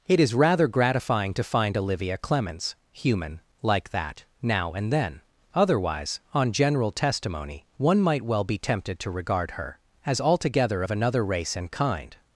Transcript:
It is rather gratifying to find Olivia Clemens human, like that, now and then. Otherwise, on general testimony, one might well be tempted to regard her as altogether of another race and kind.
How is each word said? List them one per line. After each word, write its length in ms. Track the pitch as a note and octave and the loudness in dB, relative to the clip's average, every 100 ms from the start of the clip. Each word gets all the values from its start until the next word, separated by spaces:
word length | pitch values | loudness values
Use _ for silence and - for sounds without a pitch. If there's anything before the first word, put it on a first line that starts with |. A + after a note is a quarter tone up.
| - | 2
It 120 | F3+ | 4
is 140 | C#3 | 4
rather 340 | A#2 D#3 F3 D3+ | 4 4 4 2
gratifying 640 | B2+ B2 B2+ - A2+ G2 | 4 2 0 0 0 0
to 80 | F#2+ | -4
find 340 | - B2 G#2+ G2+ | 0 0 2 0
Olivia 400 | G2 F#2 F#2 F#2+ | -2 -2 -2 -6
Clemens 580 | - C#3+ F#2+ D#2+ - - _ | -2 -2 -2 -6 -10 -10 _
human, 500 | - C#3 G2+ D#2 D#2+ _ _ | -4 0 0 -2 -10 _ _
like 300 | A2+ G2 - | 0 0 0
that, 340 | G2 D#2 - - _ | -6 -6 -10 -20 _
now 320 | A#2+ G2+ E2+ | -2 0 -2
and 180 | F2+ G#2+ | -4 0
then. 300 | D3+ G2 - _ _ _ | 0 -2 -6 _ _ _
Otherwise, 640 | F3 G3 B2 F2 D2+ D2 - _ | 0 2 2 0 -4 -6 -10 _
on 200 | D3 B2 | 0 0
general 380 | G#2 C#3+ C#3+ A2 | 2 2 2 -2
testimony, 760 | - D3 B2+ G#2 D#2+ D2 C#2+ _ - | 0 0 0 -4 -6 -8 -12 _ 0
one 240 | C#3 G#3 | 4 4
might 220 | F#3 D3 | 4 2
well 200 | A2+ G#2+ | 0 0
be 140 | G2+ G#2 | 0 -2
tempted 420 | - A2 - F#2 | -2 -2 -4 -6
to 120 | G2+ | -6
regard 400 | F2+ F2 F#2 E2+ | -6 -2 -2 -2
her 280 | - D2+ - _ _ | -6 -10 -12 _ _
as 160 | - B2 | -2 0
altogether 640 | C#3+ F3 D3+ C3+ A#2+ F#2+ | 2 2 2 2 2 0
of 100 | F#2 | 0
another 340 | G#2 A#2 B2 | 0 2 2
race 320 | G2 F2+ D#2+ - | 0 -2 -2 -6
and 140 | F2+ | -8
kind. 460 | - C#3 E2+ B1 - _ | -2 -2 -2 -8 -20 _